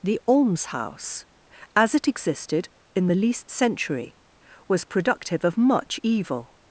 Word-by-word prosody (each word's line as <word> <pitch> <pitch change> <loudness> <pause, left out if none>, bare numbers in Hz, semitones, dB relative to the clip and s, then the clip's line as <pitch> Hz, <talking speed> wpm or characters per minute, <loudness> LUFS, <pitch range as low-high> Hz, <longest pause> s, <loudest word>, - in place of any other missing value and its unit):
The 210 +3 0
almshouse, 245 - +1 0.5
as 220 +1 +6
it 300 0 +2
existed 165 - -2 0.3
in 185 -2 +2
the 175 - +4
least 230 +6 0
century, 245 -4 -1 0.5
was 185 -3 0
productive 175 -2 -1
of 175 +2 +1
much 250 +1 +3
evil. 195 - -2
200 Hz, 125 wpm, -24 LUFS, 175-240 Hz, 0.5 s, as